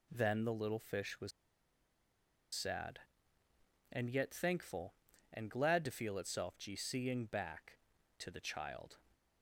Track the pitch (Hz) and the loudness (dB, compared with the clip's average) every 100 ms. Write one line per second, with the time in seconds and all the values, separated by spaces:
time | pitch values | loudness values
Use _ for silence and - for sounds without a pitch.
0 | _ 120 107 107 113 110 107 110 - 101 | _ 4 4 6 2 2 0 0 0 -2
1 | 101 - 101 - _ _ _ _ _ _ | -2 -4 -8 -8 _ _ _ _ _ _
2 | _ _ _ _ _ - 95 90 82 - | _ _ _ _ _ -2 0 0 -2 -8
3 | - _ _ _ _ _ - _ _ 123 | -18 _ _ _ _ _ -20 _ _ -2
4 | 120 131 135 - 175 180 - 90 92 _ | 2 2 0 2 2 2 0 -4 -6 _
5 | _ - _ - 107 123 147 175 147 - | _ -20 _ -6 -4 2 4 4 2 -2
6 | 110 98 85 - 90 - - 98 - 131 | -2 0 -2 0 -2 -4 -8 -4 -2 0
7 | 127 127 110 107 85 78 - - _ _ | 2 0 0 0 -2 -6 -14 -20 _ _
8 | _ _ - 90 - - 73 62 - - | _ _ -8 -6 -6 -4 -4 -6 -10 -16
9 | _ _ _ _ | _ _ _ _